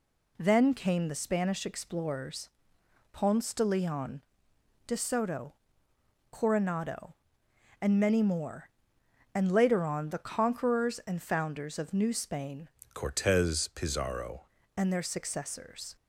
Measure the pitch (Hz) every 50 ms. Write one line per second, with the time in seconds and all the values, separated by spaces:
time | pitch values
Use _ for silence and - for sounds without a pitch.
0 | _ _ _ _ _ _ _ - 165 190 214 233 254 277 262 - - 185 180 175
1 | 170 156 147 - - - 190 175 180 190 196 - - 180 - - - _ 180 170
2 | 165 156 139 135 131 151 - - - - _ _ _ _ _ _ _ _ _ _
3 | _ _ - - 208 202 208 233 226 - - - 226 208 190 190 180 170 151 143
4 | 131 - 147 139 _ _ _ _ _ _ _ _ _ _ _ _ _ - 233 226
5 | - - 247 240 220 190 160 123 120 147 _ _ _ _ _ _ _ _ _ _
6 | _ _ _ _ _ _ - - 233 220 220 214 202 185 175 165 165 - - -
7 | - - - _ _ _ _ _ _ _ _ _ _ _ - _ 196 202 202 202
8 | 208 208 220 226 214 202 180 170 151 123 - - - _ _ _ _ _ _ _
9 | _ _ _ _ _ _ _ 196 190 185 180 220 240 247 240 190 170 156 147 151
10 | 151 151 165 165 _ - - - 220 240 247 - - 247 240 233 233 240 226 -
11 | - - 180 170 - - 175 160 160 156 147 143 143 151 - - 156 - - 196
12 | 208 233 233 - - - 170 143 139 143 139 135 165 - _ _ - _ _ -
13 | - 71 - - - 101 95 90 87 85 78 73 - - _ - - 76 69 76
14 | 65 65 64 60 58 60 58 60 - _ _ _ _ _ _ - 196 185 185 180
15 | 165 - - 170 - - - 143 147 - - - - - - - - - - _
16 | _